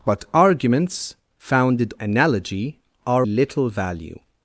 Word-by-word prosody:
But 105 -1 -2
arguments 170 -1 +2 0.2
founded 125 -4 +1
analogy 110 - -1 0.3
are 125 +1 +2
little 130 +4 0
value. 90 -6 -8
125 Hz, 95 wpm, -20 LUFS, 105-140 Hz, 0.3 s, arguments